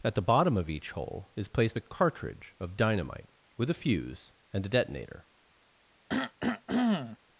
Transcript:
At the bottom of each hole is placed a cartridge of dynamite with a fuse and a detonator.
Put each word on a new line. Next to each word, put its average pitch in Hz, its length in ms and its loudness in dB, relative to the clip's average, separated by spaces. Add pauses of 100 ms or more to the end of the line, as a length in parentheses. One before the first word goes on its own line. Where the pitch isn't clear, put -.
At 113 120 0
the 107 60 2
bottom 123 360 6
of 82 120 0
each 76 220 -6
hole - 440 -8
is 104 120 -4
placed 113 320 2
a 110 40 -2
cartridge - 800 -2
of 90 160 -6
dynamite 107 500 2 (300)
with - 120 -2
a - 60 0
fuse 65 560 -2 (220)
and 95 120 -2
a 98 40 -6
detonator. 98 600 -2 (2000)